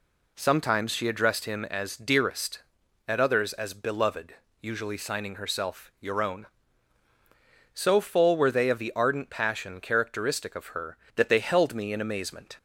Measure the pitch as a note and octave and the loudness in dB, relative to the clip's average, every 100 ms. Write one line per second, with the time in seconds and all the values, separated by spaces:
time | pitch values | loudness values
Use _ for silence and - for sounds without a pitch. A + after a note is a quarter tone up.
0 | _ _ _ - - D3+ C3 G#2+ A2+ - | _ _ _ -2 2 2 2 0 0 -2
1 | A#2 G#2+ A2+ - - G#2 G#2+ G2 G2 - | -4 2 2 2 -6 -6 -6 -6 -6 -8
2 | A2+ C#3 A#2 - - - _ _ _ _ | 2 2 2 -2 -8 -10 _ _ _ _
3 | - A2 C3+ A#2 G#2 - G#2+ G2 A2+ G#2+ | -4 2 4 4 0 -6 -10 -6 -6 0
4 | G#2+ F#2 E2 - _ _ - A2 G#2+ G#2 | 0 0 -16 -20 _ _ -10 -6 -6 -8
5 | - G#2 G#2 G2 G2 - F#2+ - - _ | -6 -6 -6 -8 -6 -4 -4 -6 -20 _
6 | G2 G2 G#2 F#2 G#2+ _ _ _ _ _ | -4 0 -2 -4 -16 _ _ _ _ _
7 | _ _ _ _ _ _ _ - F#3 G#3 | _ _ _ _ _ _ _ -2 2 2
8 | - F3+ E3+ E3 C#3 B2 B2+ A#2 A2 A2 | 2 4 4 6 4 4 2 0 -2 0
9 | B2 C#3 C3 - A2 G#2+ G2 F#2 - A2+ | 0 0 -8 -2 -2 -2 -10 -14 0 0
10 | A2+ - A#2 D3+ G2 - - - D#2+ - | 0 -2 -4 -4 -8 -12 -10 -10 -10 -14
11 | _ - A#2+ A2+ - F3 D3+ A#2 G#2 G#2 | _ 0 4 4 4 2 2 0 -4 -4
12 | G#2+ G#2 F2+ - - - | -4 -4 -6 -12 -18 -20